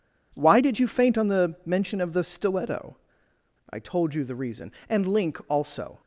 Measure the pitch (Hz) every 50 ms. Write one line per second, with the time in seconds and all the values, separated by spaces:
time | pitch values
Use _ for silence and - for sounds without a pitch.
0 | _ _ _ _ _ _ - - 143 156 175 240 247 277 220 - 254 - - -
1 | 247 254 226 220 220 202 196 190 180 165 160 - - 160 180 190 190 - 214 190
2 | 180 170 160 180 175 - - - - 196 190 185 - - - - - - 127 _
3 | _ _ _ _ _ _ _ _ _ _ _ _ _ - - 113 113 - - 180
4 | 170 160 143 156 135 120 127 120 135 120 110 - - 92 - - - - 226 202
5 | 190 185 202 220 190 160 147 - - _ 151 147 147 - - - 87 62 - _
6 | _